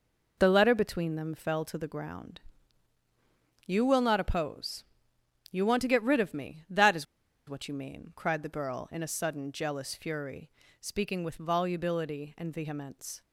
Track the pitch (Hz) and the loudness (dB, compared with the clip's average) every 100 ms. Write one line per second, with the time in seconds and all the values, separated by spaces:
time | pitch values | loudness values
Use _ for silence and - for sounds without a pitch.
0 | _ _ _ _ 190 196 214 226 208 185 | _ _ _ _ 6 8 6 4 0 -2
1 | 165 156 156 156 - 156 156 160 156 147 | -2 -4 -6 -6 -2 -2 -4 -6 -6 -8
2 | 151 - - 170 - - _ _ _ _ | -8 -10 -14 -16 -20 -20 _ _ _ _
3 | _ _ _ _ _ _ - 190 254 262 | _ _ _ _ _ _ -2 2 4 4
4 | 240 208 180 180 147 - - - _ _ | 4 2 2 0 0 -4 -10 -12 _ _
5 | _ _ _ _ - 180 202 247 240 247 | _ _ _ _ -8 0 4 4 4 4
6 | 220 285 196 147 107 156 - 185 208 170 | 6 4 4 -2 -10 -14 -4 6 6 6
7 | 139 _ _ _ - 139 - 143 135 135 | -8 _ _ _ -12 -10 -6 -6 -8 -12
8 | - - 175 160 151 151 135 123 - 165 | -16 -4 -2 0 -2 -4 -4 -4 -6 -6
9 | 160 - 165 143 139 - 151 143 135 - | -4 -2 -2 -2 -8 -4 -4 -4 -6 -8
10 | 160 156 139 - 160 _ - _ - - | -6 -6 -6 -10 -16 _ -20 _ -6 -4
11 | 202 185 165 - 160 170 180 175 175 170 | -2 -2 -4 -6 0 2 2 0 0 -2
12 | 156 147 147 - 170 160 156 147 139 - | -2 -6 -10 -8 -6 -6 -6 -6 -8 -12
13 | - - _ | -14 -14 _